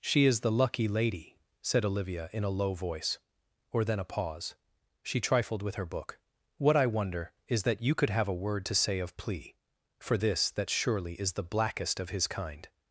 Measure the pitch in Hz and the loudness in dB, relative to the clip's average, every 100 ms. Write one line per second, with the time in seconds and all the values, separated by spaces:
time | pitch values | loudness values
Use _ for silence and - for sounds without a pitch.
0 | - 147 139 117 113 110 127 - 110 107 | 2 6 6 4 2 4 2 2 0 2
1 | 117 95 - _ _ _ - 123 104 98 | 0 -2 -10 _ _ _ 0 2 2 -2
2 | 92 87 80 113 101 95 98 90 90 80 | -2 -6 -4 -2 0 0 0 0 -4 -4
3 | - - _ _ _ _ _ 117 110 104 | -4 -6 _ _ _ _ _ 0 0 -2
4 | 92 - 87 80 - - _ _ _ _ | -2 -4 -4 -6 -10 -12 _ _ _ _
5 | - 123 - 127 113 107 101 98 87 85 | -4 -2 2 2 2 -2 -2 -4 -4 -4
6 | - - _ _ _ _ 143 151 127 107 | -6 -16 _ _ _ _ 4 4 4 2
7 | 98 85 85 _ _ 113 123 107 117 156 | -2 -4 -6 _ _ 0 2 2 0 2
8 | 135 104 101 90 101 104 98 98 - 95 | 2 2 0 0 0 -2 0 0 0 0
9 | 90 - - 87 - _ _ _ _ _ | -2 -6 -4 -4 -6 _ _ _ _ _
10 | - 110 107 92 - - 98 - - 107 | -2 2 2 2 0 -2 -2 0 0 0
11 | 87 87 95 - 85 107 110 - 90 - | -2 -4 -2 -2 -2 0 0 -2 -4 -4
12 | 90 98 - - 82 73 - _ _ | -4 -2 -2 -2 -6 -8 -18 _ _